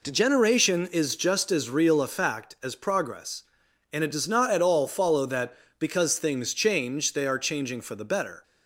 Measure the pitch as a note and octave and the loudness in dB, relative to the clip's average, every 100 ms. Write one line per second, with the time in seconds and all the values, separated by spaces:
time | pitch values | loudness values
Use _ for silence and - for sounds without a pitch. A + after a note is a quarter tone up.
0 | - C#3 A#3+ C#4 G#3+ A#3+ G#3 F3 F3 F3 | -4 0 4 4 4 4 4 2 0 0
1 | C#3+ - F3 F#3+ - E3+ A#2 C#3 E3 D3+ | 0 0 0 0 0 -2 0 2 4 4
2 | B2+ - E3+ A2 - - C3 - - F#3+ | 2 -2 -2 -4 -12 -12 -12 -6 -2 -2
3 | C#3+ F#2 - - _ _ _ _ _ D3+ | -2 -8 -12 -12 _ _ _ _ _ -4
4 | D#3 D3+ C3 A3+ B3 F#3+ F3 D#3+ C3+ - | -4 -4 -2 0 2 2 4 4 2 0
5 | F3+ D3+ C3 C3 B2 - _ _ D#3 F#3 | 2 2 2 -2 -4 -8 _ _ -2 0
6 | E3 - D#3 C3 A#2 - G#3+ F#3 B2 C#3+ | 0 0 -2 -2 -4 0 0 0 -2 -4
7 | - D3 C#3 C3 - D3+ C3 B2 - G#2+ | -4 -2 -2 -2 -4 -4 -4 -6 -10 -12
8 | G#2+ G3 A2+ E2+ _ _ | -4 -4 -4 -10 _ _